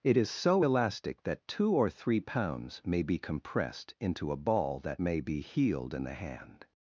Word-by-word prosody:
It 130 -2 +6
is 115 -4 +4
so 185 +2 +5
elastic 125 -7 +2
that - - -4
two 210 -1 +2
or - - +5
three 115 -3 0
pounds 60 -7 -4
may 85 0 +1
be 90 -2 0
compressed 75 -3 -4
into 75 - -2
a 70 - -1
ball 70 -1 +1
that - - -4
may 85 -3 0
be 75 -2 -3
healed 65 -2 0
in 65 - -3
the 65 +1 -7
hand. - - -11
85 Hz, 195 wpm, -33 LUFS, -, -, It